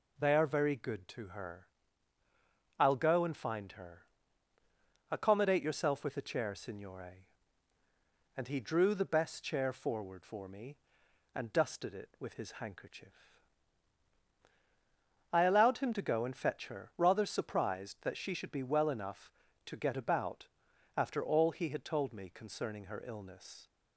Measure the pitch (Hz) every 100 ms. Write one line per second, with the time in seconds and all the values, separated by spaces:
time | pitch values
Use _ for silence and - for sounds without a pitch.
0 | _ - 143 151 156 147 147 139 143 107
1 | 92 - 101 101 90 87 _ _ _ _
2 | _ _ _ _ _ _ _ - 143 131
3 | 156 175 170 156 131 110 98 - 87 87
4 | _ _ _ _ _ _ _ _ _ _
5 | _ 156 - 202 196 185 143 151 156 139
6 | 147 135 - 135 107 98 - 104 101 92
7 | 90 92 95 _ _ _ _ _ _ _
8 | _ _ _ - 120 139 104 160 190 196
9 | 156 160 160 - - 147 131 - 147 110
10 | 95 92 - 107 95 98 123 143 _ _
11 | _ _ _ - 117 170 151 - 117 92
12 | - _ 123 - 110 - 117 90 110 -
13 | 104 _ - _ _ _ _ _ _ _
14 | _ _ _ _ _ _ _ _ _ _
15 | _ _ _ 170 180 202 233 240 262 208
16 | 151 113 123 - 151 - - 98 101 -
17 | 175 190 202 - - 190 113 92 98 -
18 | 139 - - 180 127 139 127 151 156 123
19 | 98 - - _ _ _ - 113 139 127
20 | 123 160 95 - - _ _ _ _ -
21 | 123 147 - 156 165 - 160 143 - 156
22 | 135 104 95 - 110 - 113 107 95 107
23 | - 110 95 92 - - - _ _